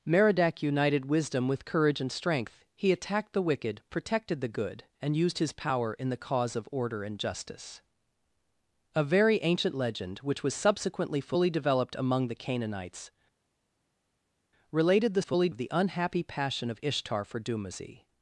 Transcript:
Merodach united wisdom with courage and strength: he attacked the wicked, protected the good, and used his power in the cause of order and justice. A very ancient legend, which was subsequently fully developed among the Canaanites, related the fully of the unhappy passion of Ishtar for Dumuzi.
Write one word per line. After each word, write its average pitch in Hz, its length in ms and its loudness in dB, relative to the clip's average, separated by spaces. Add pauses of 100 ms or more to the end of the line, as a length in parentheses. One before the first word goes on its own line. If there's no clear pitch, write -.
Merodach 175 600 4
united 143 420 2
wisdom 139 420 0
with 135 180 -2
courage 151 360 2
and 131 100 -2
strength: - 540 -4 (100)
he 190 160 2
attacked 202 420 -2
the 196 80 0
wicked, 123 500 -2
protected 175 500 -2
the 127 60 -2
good, 107 360 -6 (160)
and 147 160 0
used 170 220 2
his 156 160 0
power 123 400 -2
in 131 160 -4
the 123 80 -2
cause 123 380 -2
of 110 160 -4
order 117 320 -4
and 104 160 -8
justice. - 600 -8 (1120)
A 156 80 2
very 202 400 4
ancient 170 320 2
legend, 110 440 -4
which 135 220 -2
was 135 140 0
subsequently 185 680 0
fully 180 300 0
developed 135 460 0
among 131 320 0
the 117 120 -8
Canaanites, 107 680 -6 (1600)
related 185 440 4
the 190 80 4
fully 180 300 2
of 156 80 -4
the 120 160 -4
unhappy 175 500 0
passion 135 480 -4
of 113 100 -6
Ishtar 123 440 -2
for 117 160 -6
Dumuzi. 104 680 -6 (160)